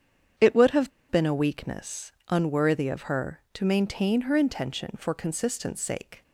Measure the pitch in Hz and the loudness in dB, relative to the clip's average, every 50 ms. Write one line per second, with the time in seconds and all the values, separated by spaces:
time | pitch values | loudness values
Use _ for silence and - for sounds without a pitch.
0 | _ _ _ _ _ _ _ _ 214 220 - 226 240 262 - 294 262 - _ _ | _ _ _ _ _ _ _ _ 4 6 8 6 6 6 6 2 0 0 _ _
1 | _ _ - 170 160 156 147 139 147 147 143 - - - - 50 - - - - | _ _ 0 2 2 2 2 0 0 0 -2 -4 -10 -10 -10 -10 -12 -14 -14 -14
2 | - - _ _ _ - 175 175 170 156 139 147 151 156 156 147 143 135 - - | -14 -18 _ _ _ -2 0 0 0 0 0 2 2 2 2 2 -2 -4 -4 -6
3 | - - 143 131 131 - - _ _ _ _ - 196 190 190 202 196 196 - - | -6 -4 -4 -4 -4 -6 -10 _ _ _ _ -2 0 2 2 2 0 0 -2 -2
4 | 202 190 220 247 247 254 285 302 294 262 - - 135 131 131 - - - - - | 0 2 2 0 0 0 2 2 2 0 -2 -4 -6 -6 -6 -8 -10 -10 -12 -6
5 | - - 156 - - 165 160 - - 240 - - - 175 175 - - - - - | -6 -6 -6 -4 -4 -6 -4 -2 -4 -4 -4 -4 -8 -8 -6 -6 -6 -6 -6 -8
6 | - _ - - _ _ | -8 _ -20 -20 _ _